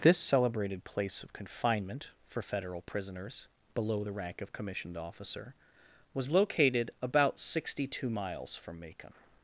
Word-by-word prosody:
This 170 +3 +10
celebrated 115 - +5
place 100 -1 +1
of - - -13
confinement 105 -5 -2 0.2
for - - -5
Federal 90 -3 -5
prisoners 95 +1 -6 0.3
below 110 -2 -1
the 105 - -5
rank 100 -2 -7
of 100 - -8
commissioned 95 -4 -6
officer 85 0 -6 0.6
was 135 -1 -2
located 145 - +5
about 140 +2 +4
sixty 145 -4 +2
two 135 -1 -3
miles 100 -5 -4
from 85 - -12
Macon. 85 -1 -15
105 Hz, 140 wpm, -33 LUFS, 95-130 Hz, 0.6 s, This